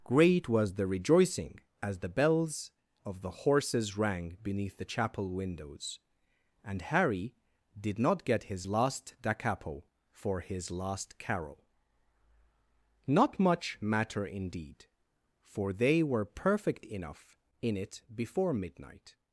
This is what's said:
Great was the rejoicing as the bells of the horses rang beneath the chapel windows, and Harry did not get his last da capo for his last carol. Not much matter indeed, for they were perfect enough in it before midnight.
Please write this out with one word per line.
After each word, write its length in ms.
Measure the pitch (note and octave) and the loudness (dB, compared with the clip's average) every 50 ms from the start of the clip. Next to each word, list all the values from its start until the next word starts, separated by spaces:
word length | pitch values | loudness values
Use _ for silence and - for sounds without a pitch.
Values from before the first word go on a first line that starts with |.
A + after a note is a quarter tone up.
| - | -2
Great 460 | - A#2+ C#3+ E3 F3 F3+ F3+ - - | 4 6 8 8 8 6 4 2 2
was 240 | A2+ A2 A2 G2 F#2 | 4 4 4 2 0
the 140 | G2+ G2 | -2 0
rejoicing 720 | F#2 F#2+ F#2 F2+ - D#3 F3+ F#3 F3+ - - E2 - - - _ _ _ _ | 0 0 -2 4 6 8 8 8 6 2 -6 -8 -8 -12 -18 _ _ _ _
as 180 | - G#2 G2 F2 | -6 -6 -4 -4
the 100 | - F2+ | -6 -4
bells 640 | F2 B2+ C#3 D#3+ D#3+ D#3+ E3 D#3+ D3 - - - _ _ _ _ _ _ _ | 0 2 4 4 4 2 0 -2 -4 -10 -12 -12 _ _ _ _ _ _ _
of 160 | G#2+ F#2 F#2 | -12 -10 -8
the 240 | F#2+ F#2 F2+ - - | -8 -8 -10 0 2
horses 520 | C#3+ C#3+ C#3+ C#3 - - A#2+ A2 G#2 F#2+ | 4 4 4 4 2 0 0 0 -2 0
rang 400 | G2+ G#2+ G#2 F#2+ F2+ E2+ E2 E2+ - | 0 0 0 0 -2 -4 -8 -10 -8
beneath 360 | - G2+ G2 G2+ G2+ F#2+ - | -6 -4 -2 -2 -4 -6 -6
the 80 | - F#2+ | -10 -10
chapel 460 | - - - A2+ A2 - - G2+ F#2 | -6 -2 -2 -2 -2 -2 -4 -4 -4
windows, 680 | F#2 F#2 F#2+ F#2 F2 D#2 D#2 C#2+ C#2+ - - - - - _ _ _ _ _ _ _ _ _ _ _ _ - | -4 -4 -4 -4 -6 -6 -10 -14 -14 -12 -12 -12 -12 -14 _ _ _ _ _ _ _ _ _ _ _ _ -10
and 180 | - G2 F#2+ | -8 -6 -6
Harry 540 | F2 - D3+ F3 F#3+ C#3+ G#2 F2+ F#2 C3 _ _ _ _ _ _ _ _ _ G#2 | -4 0 0 2 2 2 0 -2 -4 -8 _ _ _ _ _ _ _ _ _ -6
did 200 | G2+ G#2+ G2 G#2 | -4 -4 -2 2
not 260 | A#2 D#3+ G3 E3+ - | 2 2 2 0 2
get 240 | - A#2 G#2 - - | 0 0 0 0 -4
his 180 | G#2 F#2 F2+ | -8 -6 -4
last 500 | F#2+ G2+ A2 B2 C3+ - - _ - - _ | -2 0 2 2 0 0 -6 _ -16 -20 _
da 120 | - A2 | -4 -4
capo 520 | G#2+ - - A#2 G2 - - E2+ D2 D2 - _ _ _ _ _ | -4 0 -2 -4 -4 -2 -6 -10 -10 -10 -12 _ _ _ _ _
for 300 | _ - - G#2+ F#2+ F2+ | _ -6 -4 -4 -4 -4
his 300 | - - G2 F#2 F2 - | -4 -6 -8 -6 -6 -6
last 480 | F2 F2+ F#2 F#2+ G2 F#2+ - _ - _ | -6 -6 -4 -4 -6 -6 -8 _ -14 _
carol. 480 | - - A2 F2+ D#2+ C#2+ C#2 _ _ _ _ _ _ _ _ _ _ _ _ _ _ _ _ _ _ _ _ _ _ _ _ _ _ _ _ _ _ | -4 -4 -2 -2 -4 -8 -12 _ _ _ _ _ _ _ _ _ _ _ _ _ _ _ _ _ _ _ _ _ _ _ _ _ _ _ _ _ _
Not 320 | - C3+ F#3 C4 - - - | 2 4 4 4 4 2 2
much 380 | F#3+ F3+ E3+ E3+ - - - - | 4 4 4 2 -2 -10 -8 -6
matter 440 | G#2 G#2 A2 G#2+ A2 - - G#2+ G2+ | -2 0 0 0 0 -2 -4 -6 -6
indeed, 600 | D#2 F#2 G2+ F#2+ F2+ E2+ F2+ D#2 C#2 D2 _ - _ _ _ _ _ _ _ _ _ _ _ | -4 -6 -6 -6 -6 -6 -8 -10 -10 -16 _ -20 _ _ _ _ _ _ _ _ _ _ _
for 320 | _ _ - A2 G2 G2 | _ _ -6 -4 -2 -2
they 300 | F#2+ G2 A#2+ C3+ D#3 E3 | 0 2 4 4 4 4
were 220 | D#3+ D3 B2+ A2 G#2 | 2 2 0 0 -2
perfect 600 | - _ - - F#3 G#3 G#3 - F3 C3 - - | -4 _ -2 0 2 0 2 0 -2 -4 -4 -8
enough 520 | - A2 G2 E2+ D2+ D2 - - _ _ _ _ _ _ _ | -10 -8 -8 -8 -8 -10 -16 -20 _ _ _ _ _ _ _
in 160 | - A#2 G#2 | -2 -2 -2
it 260 | F#2+ G2 - - - _ _ A2 | -2 -4 -8 -10 -20 _ _ -6
before 380 | A2+ A#2 - - F#3 F#3+ F3+ | -6 -6 -4 -2 -2 0 0
midnight. 640 | C#3+ G#2 F#2 E2 - - C#2+ C2 - G#2+ _ - _ _ _ _ | 0 -2 -2 -6 -10 -14 -18 -18 -20 -20 _ -20 _ _ _ _